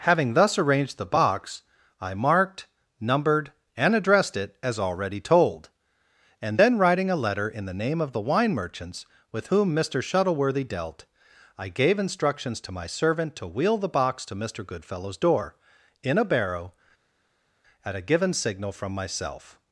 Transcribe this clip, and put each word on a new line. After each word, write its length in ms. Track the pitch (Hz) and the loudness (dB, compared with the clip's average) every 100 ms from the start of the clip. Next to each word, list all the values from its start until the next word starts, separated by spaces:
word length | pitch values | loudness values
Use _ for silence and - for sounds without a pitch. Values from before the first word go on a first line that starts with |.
Having 320 | - 170 127 | 4 4 4
thus 240 | 123 208 - | 4 4 4
arranged 400 | 147 139 139 - | 2 2 0 -6
the 80 | |
box, 560 | 95 151 135 98 - - _ _ _ _ | -2 2 2 2 -6 -16 _ _ _ _
I 160 | 95 | -6
marked, 500 | 95 135 170 190 - - _ _ _ | -2 2 4 2 -4 -20 _ _ _
numbered, 520 | 110 139 147 151 147 _ _ - | 0 0 2 0 -2 _ _ 0
and 180 | 151 | 2
addressed 400 | 226 180 202 - | 2 4 4 4
it 200 | - 196 _ | -4 -6 _
as 160 | 127 110 | -6 -2
already 420 | 95 90 98 101 | -2 -2 -4 -6
told; 480 | - 175 135 82 - _ _ _ _ _ _ _ | 4 6 6 0 -16 _ _ _ _ _ _ _
and 160 | 110 | -2
then 240 | 107 233 233 | 4 4 6
writing 320 | 180 180 190 | 2 2 0
a 80 | 175 | 0
letter 300 | 113 101 107 | -2 -2 -4
in 160 | 113 | -6
the 80 | 95 | -8
name 260 | 92 117 165 | -4 -2 -2
of 140 | 147 | -2
the 80 | 117 | -4
wine 340 | 107 175 233 | 0 0 2
merchants 500 | 135 87 - 87 - - _ _ | 0 -4 -10 -12 -14 -18 _ _
with 140 | 113 - | -10 0
whom 280 | 196 202 | 0 2
Mister 260 | 151 151 135 | 0 -2 -4
Shuttleworthy 600 | - 185 190 151 135 135 | 0 0 0 0 0 0
dealt, 420 | 131 92 82 - - _ _ - - - | -4 -6 -8 -10 -20 _ _ -20 -20 -12
I 100 | 98 | -8
gave 320 | 90 139 202 | 0 2 2
instructions 600 | 190 - 147 139 127 110 | -2 0 -2 -2 -8 -8
to 100 | - | -8
my 160 | 92 85 | -10 -8
servant 480 | - 160 160 160 | -2 0 0 -4
to 120 | - 95 | -8 -8
wheel 300 | 95 180 226 | -2 0 0
the 140 | 190 | -2
box 340 | 143 131 - - | 0 0 -2 -10
to 100 | 98 | -8
Mister 260 | 110 - | -8 -8
Goodfellow's 540 | 92 87 - 90 98 - | -10 -12 -10 -10 -8 0
door, 400 | 170 139 78 _ _ _ _ _ | 2 2 -2 _ _ _ _ _
in 160 | 127 170 | 0 0
a 60 | |
barrow, 520 | 220 139 95 90 87 _ _ _ _ _ _ _ _ _ _ _ 104 | 2 0 0 -4 -8 _ _ _ _ _ _ _ _ _ _ _ -8
at 100 | 98 | -8
a 60 | |
given 320 | 90 165 185 | 0 2 2
signal 400 | 170 117 95 101 | 0 -4 -4 -8
from 180 | - 98 | -6 -6
myself. 680 | 98 95 - 78 69 - - _ | -6 -6 -6 -8 -10 -18 -20 _